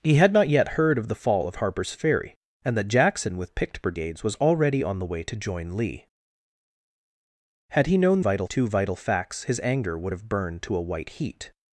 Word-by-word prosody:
He 155 -2 +5
had 195 +7 +8
not 210 -5 +6
yet 150 0 +4
heard 160 -2 +3
of 110 -1 -3
the 110 - -3
fall - - +1
of - - -9
Harper's - - -3
Ferry, - - 0 0.3
and 125 - 0
that 105 -2 -1
Jackson 130 - +3
with 90 -1 -8
picked - - -5
brigades 80 -1 -5
was 110 -1 -1
already 145 -3 +3
on 100 -1 -3
the 90 - -4
way 85 -2 -5
to 100 - -8
join 90 -4 -6
Lee. 115 -3 -4 1.6
Had 145 -1 +3
he 190 +3 +4
known 185 +1 +5
vital 100 - 0
two 125 +5 0
vital 100 -3 0
facts - - -3
his 125 -1 -2
anger 125 -10 -1
would 95 +3 -5
have 95 +4 -8
burned 90 -5 -4
to - - -2
a 85 - -2
white 85 -2 -6
heat. - - -9
110 Hz, 210 wpm, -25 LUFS, 90-145 Hz, 1.6 s, had